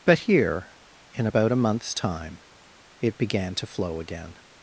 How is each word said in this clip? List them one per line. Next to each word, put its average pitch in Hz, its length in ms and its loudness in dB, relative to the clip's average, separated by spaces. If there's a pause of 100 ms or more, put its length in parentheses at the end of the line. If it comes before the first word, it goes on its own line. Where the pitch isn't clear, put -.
But 170 160 6
here, 92 600 0 (340)
in 117 140 0
about 110 260 4
a 123 60 2
month's 113 360 0
time, 82 520 -6 (560)
it 113 180 -2
began 95 380 -2
to - 100 -6
flow 85 320 -6
again. 82 400 -12 (240)